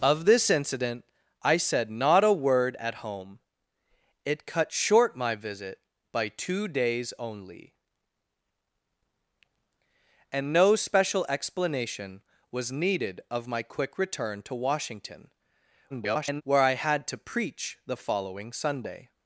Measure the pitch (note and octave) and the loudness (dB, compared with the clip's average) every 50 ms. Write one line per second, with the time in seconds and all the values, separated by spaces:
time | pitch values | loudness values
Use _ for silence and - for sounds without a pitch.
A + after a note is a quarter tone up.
0 | C3 C3+ D3+ D#3 E3 F#3 A3+ A#3+ - - F#3 D3 C#3+ - - A#2+ B2+ A#2+ A#2+ A#2+ | 4 4 2 4 6 6 6 6 6 4 2 2 2 -2 -4 -2 -2 -4 -4 -8
1 | _ _ _ _ _ _ _ _ - C3+ D#3+ F3 - - - B2+ A2+ G#2+ A2 A2+ | _ _ _ _ _ _ _ _ 2 2 2 2 2 0 0 0 -2 -2 -4 0
2 | B2+ D3 E3 F#3+ G#3 G#3+ G#3 D#3+ C3+ C#3 C3 B2+ B2 B2+ B2 - A#2 A#2 A2+ - | 4 6 6 6 6 6 4 4 4 4 4 4 2 0 -2 -4 -6 -6 -6 -6
3 | - G#2+ G2+ G2 F#2+ F#2+ G2 - _ _ _ _ _ _ _ _ _ _ _ _ | -8 -8 -8 -8 -10 -14 -18 -20 _ _ _ _ _ _ _ _ _ _ _ _
4 | _ _ _ _ _ C#3 D3+ - _ - - E3 D#3+ D#3+ - - - - G#3 A3+ | _ _ _ _ _ -4 -4 -4 _ -4 -2 -2 -2 0 -2 -2 2 6 6 6
5 | A#3+ A3+ - C3 B2 A#2 A2+ G#2+ G#2+ G#2+ G2+ G2 G2 F#2+ F#2+ _ _ _ _ _ | 6 4 0 -4 -2 -2 -2 -4 -6 -10 -8 -8 -10 -12 -12 _ _ _ _ _
6 | _ _ - A#2 A2 A2 _ - - - F3+ G3 G#3+ G3 C#3+ C3+ B2 A#2+ A#2 A#2+ | _ _ -2 -2 -2 -2 _ -8 -6 -4 -4 -4 -4 -4 -2 0 0 0 0 -2
7 | B2 - - - A#2+ A2+ G#2+ G#2 F#2+ F#2+ F2+ F2+ - - _ _ _ _ _ _ | -4 -8 -8 -8 -8 -8 -8 -10 -12 -14 -16 -16 -18 -20 _ _ _ _ _ _
8 | _ _ _ _ _ _ _ _ _ _ _ _ _ _ _ _ _ _ _ _ | _ _ _ _ _ _ _ _ _ _ _ _ _ _ _ _ _ _ _ _
9 | _ _ _ _ _ _ _ _ _ _ _ _ _ _ _ _ _ _ _ _ | _ _ _ _ _ _ _ _ _ _ _ _ _ _ _ _ _ _ _ _
10 | _ _ _ _ _ _ - C#3 C#3 C#3+ D3+ E3+ F#3 G3+ G#3+ G#3+ - - - F#3+ | _ _ _ _ _ _ -6 -4 -2 2 6 6 8 8 6 4 2 2 4 4
11 | F#3+ - - G3 F3 - C#3 C#3+ - - _ F#3 F3+ E3+ D3+ C3 A#2+ - - - | 4 4 0 -2 0 0 -4 -4 -4 -6 _ -2 -2 0 0 -2 -2 -4 -6 -10
12 | G2+ F#2+ F#2+ G2 _ _ _ _ _ _ - B2+ B2 A#2 C3 C#3+ E3+ G3 G3 D#3 | -10 -12 -12 -16 _ _ _ _ _ _ -6 -6 -6 -4 -4 -2 0 0 0 0
13 | A#2+ G2 F#2 F#2 - _ A#2+ A#2+ A#2 B2 A#2+ A#2 A2+ _ - - C#3 - _ - | -2 -4 -4 -10 -10 _ -6 -6 -4 -2 -4 -4 -4 _ -4 -6 -6 -4 _ -4
14 | F#3+ F#3 - - B2 G#2+ G#2 G2+ - - C3 A#2+ B2 C3 D3 D3+ - - A#2 G2+ | -4 -4 -2 -4 -4 -4 -4 -8 -8 -8 -6 -4 -2 -2 -2 -2 -4 -8 -10 -12
15 | - - F2 D2+ - _ _ _ _ _ _ _ _ _ _ _ _ _ C#3 B2 | -12 -14 -16 -16 -20 _ _ _ _ _ _ _ _ _ _ _ _ _ -10 -6
16 | G2+ - C3+ D3+ C#3+ - C#3+ D3 - C3+ C#3 C#3 C3+ C3 C3 A#2+ - D#3 D3+ D3 | -4 -2 -2 -2 -2 -4 -6 -6 0 2 4 4 6 4 2 0 0 0 0 0
17 | C#3 - - A2+ _ - - A#3 A3+ D3 - - - - - _ _ - B2+ - | -2 -8 -12 -10 _ -6 -4 -4 -4 -4 -6 -10 -10 -10 -12 _ _ -8 -8 -6
18 | - - A2 G2+ G2 F#2+ F#2 G2+ G#2+ A#2 A#2 - - D3+ C#3+ C3+ G#2+ G2 F2 E2+ | -2 -2 -2 -2 -2 -6 -8 -10 -12 -12 -10 -4 -4 -4 -4 -4 -8 -10 -12 -12
19 | - _ _ _ _ | -18 _ _ _ _